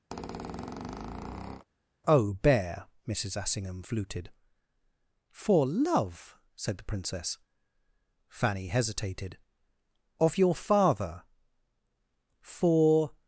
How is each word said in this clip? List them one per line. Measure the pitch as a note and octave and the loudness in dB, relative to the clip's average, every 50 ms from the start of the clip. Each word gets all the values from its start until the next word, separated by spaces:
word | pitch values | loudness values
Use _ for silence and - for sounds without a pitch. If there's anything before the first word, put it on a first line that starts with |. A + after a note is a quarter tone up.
| _ _ - - - - - - - - - - - - - - - - - - G#1+ G#1+ - - - - B1+ - - - - - - _ _ _ _ _ _ _ _ | _ _ -12 -12 -10 -10 -10 -10 -10 -10 -10 -10 -10 -10 -10 -10 -10 -10 -10 -10 -10 -10 -10 -10 -10 -10 -10 -10 -10 -12 -12 -14 -18 _ _ _ _ _ _ _ _
"Oh, | - D#3 C#3 G#2+ G2+ G2 | 4 6 6 6 2 -2
'bear'!" | F#2+ - D3 C3+ A2 F#2 F2 E2+ - - - _ _ _ | 4 4 6 6 6 2 -2 -8 -10 -12 -16 _ _ _
Missus | - G#2+ - - G2 - | -6 -6 -4 -6 -6 -6
Assingham | G2+ F#2+ - - G#2 G2 F#2+ F2+ F#2 | -6 -6 -4 -6 -6 -6 -8 -8 -10
fluted. | F2+ - A#2 A2 G2 - - F2+ F2+ - - _ _ _ _ _ _ _ _ _ _ _ _ _ _ _ _ _ _ _ | -8 -4 -4 -4 -4 -4 -8 -10 -10 -12 -18 _ _ _ _ _ _ _ _ _ _ _ _ _ _ _ _ _ _ _
"For | _ - - - G3+ D#3+ C#3 | _ -6 2 4 4 4 4
love," | B2+ D#3 A3+ D4 F4+ E4+ G#3 A2+ F2+ F2 - - - - _ _ _ _ | 4 0 0 0 2 2 0 0 -2 -8 -16 -20 -20 -20 _ _ _ _
said | - - - G2+ | -8 -6 -6 -6
the | - - | -6 -6
Princess. | - A2 G2 F2+ - - E2+ E2+ - - _ _ _ _ _ _ _ _ _ _ _ _ _ _ _ _ _ _ _ | -6 -6 -4 -4 -6 -8 -8 -8 -10 -12 _ _ _ _ _ _ _ _ _ _ _ _ _ _ _ _ _ _ _
Fanny | - - C3 A2 G2 F#2+ F#2 | -6 -2 -2 0 0 -2 -6
hesitated. | F2 E2+ B2+ A#2 A2+ G#2 - - F#2+ F#2 - G2 F#2 - - _ _ _ _ _ _ _ _ _ _ _ _ _ _ _ | -2 -2 0 -2 0 -4 -6 -6 -6 -6 -8 -10 -12 -12 -16 _ _ _ _ _ _ _ _ _ _ _ _ _ _ _
"Of | _ D#3+ D#3+ - | _ 0 2 4
your | F#3 F#3+ F3+ E3 | 4 4 4 2
father?" | - - - G#3 G3+ G3 E3+ B2+ - G2+ E2 E2 F2 - _ _ _ _ _ _ _ _ _ _ _ _ _ _ _ _ _ _ _ _ _ _ _ | 0 0 2 4 6 6 4 4 2 -4 -8 -8 -12 -18 _ _ _ _ _ _ _ _ _ _ _ _ _ _ _ _ _ _ _ _ _ _ _
"For | _ - - - - E3+ E3 D#3+ D#3 D#3 D#3 D#3 D#3 - - _ _ | _ -20 -6 0 2 4 6 6 6 6 6 4 2 0 -8 _ _